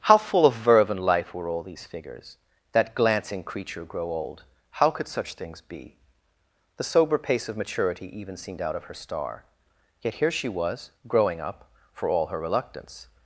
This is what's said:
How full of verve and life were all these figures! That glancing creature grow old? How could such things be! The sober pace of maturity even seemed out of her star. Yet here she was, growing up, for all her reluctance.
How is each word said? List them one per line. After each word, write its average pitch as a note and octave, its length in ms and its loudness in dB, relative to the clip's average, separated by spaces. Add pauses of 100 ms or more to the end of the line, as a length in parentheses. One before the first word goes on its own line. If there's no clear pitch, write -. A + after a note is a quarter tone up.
How G#3+ 120 10
full F3+ 300 4
of B2 80 6
verve A2 340 6
and G2 100 -2
life F2+ 340 2
were F2 140 -6
all E2+ 140 -4
these F2+ 240 -16
figures! C#2+ 520 -16 (340)
That A2+ 240 2
glancing G#2+ 480 0
creature F2+ 420 -10
grow E2+ 200 -6
old? D#2 380 -8 (280)
How D3 180 4
could D#3 180 -6
such - 280 -6
things E2 260 -14
be! D2+ 320 -14 (840)
The - 60 -6
sober D#3 360 4
pace - 280 -2
of G#2+ 80 -8
maturity F#2+ 560 -2
even G2 240 -10
seemed F2+ 280 -10
out D#2+ 120 -4
of E2+ 100 -8
her D#2+ 100 -16
star. C#2+ 500 -8 (560)
Yet A2 140 -4
here D#3 160 0
she D3 180 -6
was, F2+ 400 -4 (180)
growing G2+ 320 2
up, - 300 -10 (240)
for - 160 -4
all E2 180 0
her E2+ 120 -6
reluctance. - 680 -6 (180)